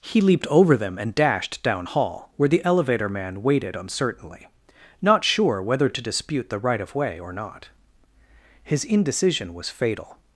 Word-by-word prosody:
He 230 Hz, -, +1 dB
leaped 190 Hz, -4 st, +4 dB
over 160 Hz, 0 st, +7 dB
them 100 Hz, -6 st, -6 dB
and 105 Hz, +2 st, -6 dB
dashed 150 Hz, -1 st, +1 dB
down -, -, -1 dB
hall -, -, -4 dB
where 145 Hz, 0 st, +3 dB
the 170 Hz, +1 st, +3 dB
elevator 135 Hz, -, +1 dB
man 95 Hz, -1 st, -8 dB
waited 140 Hz, +2 st, 0 dB
uncertainly, -, -, -6 dB, 0.5 s
not 215 Hz, +2 st, +5 dB
sure 200 Hz, -, +2 dB
whether 130 Hz, +7 st, +1 dB
to 130 Hz, -, -6 dB
dispute 120 Hz, +3 st, -4 dB
the 105 Hz, -, -5 dB
right 120 Hz, +1 st, -1 dB
of 100 Hz, +6 st, -10 dB
way 140 Hz, -, -3 dB
or 90 Hz, +1 st, -12 dB
not. 105 Hz, +2 st, -12 dB, 0.9 s
His 145 Hz, -2 st, -2 dB
indecision 185 Hz, -, +1 dB
was 85 Hz, 0 st, -7 dB
fatal. 115 Hz, -4 st, -5 dB
130 Hz, 170 wpm, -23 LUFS, 105-165 Hz, 0.9 s, over